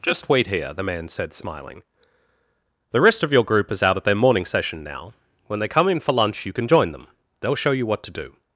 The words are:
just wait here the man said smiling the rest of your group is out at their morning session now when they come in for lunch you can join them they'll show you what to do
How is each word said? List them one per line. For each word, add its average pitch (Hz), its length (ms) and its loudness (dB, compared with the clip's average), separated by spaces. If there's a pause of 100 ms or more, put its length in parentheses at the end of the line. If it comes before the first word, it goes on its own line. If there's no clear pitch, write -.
just - 280 -4
wait 131 180 4
here 80 260 -4
the 92 100 -6
man 85 260 -6
said 82 220 -8
smiling 71 520 -12 (1080)
the 120 100 2
rest 220 200 4
of 151 100 0
your 127 120 6
group 104 280 2
is 98 120 -2
out 95 140 4
at 95 60 -6
their 101 120 2
morning 110 300 4
session 85 380 -4
now 73 300 -12 (320)
when 104 140 -6
they 107 80 -2
come 170 200 2
in 180 120 0
for 147 140 -2
lunch 110 320 0
you 95 80 -6
can 117 140 -2
join 120 240 4
them 67 160 -16 (340)
they'll 123 140 -2
show - 160 -2
you 131 140 -2
what 107 180 -2
to - 80 -16
do 80 240 -12 (200)